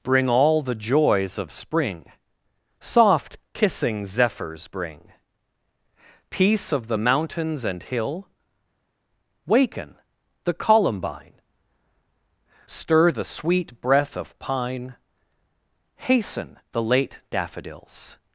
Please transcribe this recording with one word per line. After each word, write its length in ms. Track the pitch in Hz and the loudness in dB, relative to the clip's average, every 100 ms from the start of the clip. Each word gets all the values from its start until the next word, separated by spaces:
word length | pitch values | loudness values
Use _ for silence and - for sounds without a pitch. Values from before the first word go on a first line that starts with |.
"Bring 240 | - 131 131 | 2 2 4
all 340 | 120 151 156 | 4 4 2
the 140 | 127 | -2
joys 640 | 113 107 147 147 101 95 - | -6 0 2 4 2 0 -6
of 140 | 87 | -8
spring, 540 | - - 160 127 85 - _ _ _ _ _ _ _ | -10 -4 -2 -2 -6 -16 _ _ _ _ _ _ _
Soft 580 | - 240 220 160 - - _ | 0 4 6 4 0 -20 _
kissing 520 | - 202 - 127 107 | -2 -2 0 -2 -2
zephyrs 640 | 101 98 120 - 85 80 - | -4 2 0 0 -10 -10 -10
bring, 460 | 95 85 78 80 _ _ _ _ _ _ _ _ _ - _ _ | -8 -8 -10 -20 _ _ _ _ _ _ _ _ _ -20 _ _
Peace 420 | - 190 214 - | 0 2 2 0
of 160 | 139 110 | -4 -2
the 100 | |
mountains 720 | 110 117 135 160 - 160 151 | 0 2 2 0 -4 -4 -4
and 160 | 113 90 | -4 -6
hill, 460 | - 123 113 165 - _ _ _ _ _ _ _ _ _ _ _ - | -6 -4 -4 -6 -12 _ _ _ _ _ _ _ _ _ _ _ 0
Waken 500 | 233 262 - 73 - _ _ _ _ | 2 2 -2 -12 -18 _ _ _ _
the 100 | - | -6
columbine, 840 | 165 - 220 165 101 87 73 78 _ _ _ _ _ _ _ _ _ _ _ _ _ - | -4 4 4 4 0 -6 -8 -16 _ _ _ _ _ _ _ _ _ _ _ _ _ -18
Stir 440 | - - 160 170 | -14 2 4 4
the 140 | 123 | 2
sweet 560 | 95 - 160 185 - 123 | -6 -4 0 0 -2 -8
breath 340 | 123 139 147 | 2 2 2
of 240 | - - _ | -8 -10 _
pine, 560 | - 135 123 127 127 123 _ _ _ _ _ _ _ _ _ _ | -6 -4 -4 -6 -10 -14 _ _ _ _ _ _ _ _ _ _
Hasten 600 | - 254 202 - 73 - _ | 0 0 0 -6 -8 -16 _
the 100 | 117 | -4
late 400 | 110 127 127 - _ | 2 0 0 -10 _
daffodils. 880 | 98 87 - 82 78 - - - - _ | -4 -4 -8 -12 -14 -16 -16 -16 -18 _